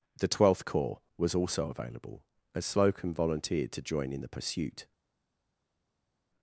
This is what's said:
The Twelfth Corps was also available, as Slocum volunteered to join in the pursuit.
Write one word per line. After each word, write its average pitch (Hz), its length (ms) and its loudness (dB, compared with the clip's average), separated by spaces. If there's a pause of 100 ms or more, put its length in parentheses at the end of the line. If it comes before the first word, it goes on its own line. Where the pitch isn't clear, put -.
(180)
The 92 100 2
Twelfth 95 380 6
Corps 64 360 -2 (160)
was 85 180 0
also 87 340 0
available, 58 560 -10 (300)
as 90 100 -4
Slocum 98 500 2
volunteered 80 600 0
to 67 100 -8
join 69 300 -2
in 69 100 -6
the 62 80 -10
pursuit. - 580 -6 (1600)